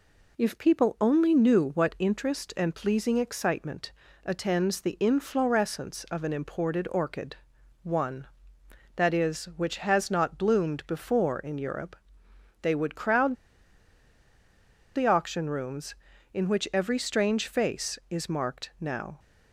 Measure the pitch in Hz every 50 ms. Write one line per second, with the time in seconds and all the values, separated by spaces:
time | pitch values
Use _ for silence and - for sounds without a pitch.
0 | _ _ _ _ _ _ _ - 233 220 - _ - 330 320 - 254 226 - _
1 | 214 226 285 320 330 330 330 277 220 247 247 190 151 135 147 165 165 160 - -
2 | 185 196 208 - - 269 285 - - - - - 180 165 165 - - 202 208 220
3 | - 233 233 240 240 240 - - - 185 160 - - 156 - - - - - _
4 | - - - _ _ - 185 - - 202 180 175 180 190 196 - _ 175 - _
5 | 196 220 262 277 - - - 269 262 247 240 220 208 - - - 131 - - -
6 | - - 170 165 156 156 151 147 147 - - - 170 165 160 175 180 - - 185
7 | 160 - - - - 139 - - _ _ _ _ - - _ _ _ 170 165 165
8 | 139 127 131 131 135 - - _ - - - _ _ - - - _ _ _ -
9 | 175 175 165 170 165 160 160 - - 180 165 160 170 165 - - - 202 196 196
10 | 196 - 196 175 165 - - - 185 214 226 208 175 160 151 147 - - 165 156
11 | - - 247 240 190 147 123 - - 147 151 139 139 135 - - 156 180 - _
12 | _ _ - - _ - - - - _ _ _ - 165 160 147 156 151 - -
13 | - 220 220 240 269 277 254 _ _ _ _ _ _ _ _ _ _ _ _ _
14 | _ _ _ _ _ _ _ _ _ _ _ _ _ _ _ _ _ _ _ 269
15 | 254 233 190 170 - - - 175 160 151 147 143 127 127 139 143 - - - -
16 | _ - - - _ _ - 190 190 180 208 196 - - - 190 185 202 247 247
17 | - - - 226 202 208 220 226 - - - 247 226 156 - - - - - -
18 | _ _ 175 170 - - 160 151 131 123 - - - - _ _ 170 147 131 117
19 | - - 156 - _ _ _ _ _ _